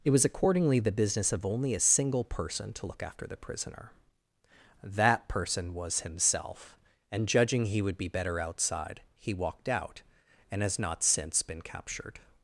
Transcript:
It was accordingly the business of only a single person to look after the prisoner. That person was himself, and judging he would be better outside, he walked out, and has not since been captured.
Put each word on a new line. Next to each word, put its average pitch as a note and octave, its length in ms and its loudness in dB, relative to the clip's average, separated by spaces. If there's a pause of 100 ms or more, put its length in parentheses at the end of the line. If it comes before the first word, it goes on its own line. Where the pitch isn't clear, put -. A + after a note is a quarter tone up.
It D3+ 60 4
was C3+ 160 6
accordingly F3 540 4
the A2 120 2
business G#2 400 0
of F#2 140 -2
only A#2+ 300 0
a F2 40 -6
single C3+ 440 4
person G#2 500 -6
to - 140 -8
look - 180 -8
after - 240 -10
the - 80 -10
prisoner. - 560 -10 (920)
That G#2+ 460 2
person F2+ 460 -4
was F2 280 -4
himself, - 760 -2 (340)
and G#2 160 0
judging A#2+ 380 4
he G#2 160 0
would G2 160 -2
be F#2 100 -4
better F2+ 320 -2
outside, E2 640 -4 (160)
he A2 160 -4
walked F2+ 340 -4
out, A2 340 -4 (480)
and G2+ 120 -2
has G2+ 180 0
not E2 240 -2
since - 380 0
been E2 200 -8
captured. - 580 -12 (240)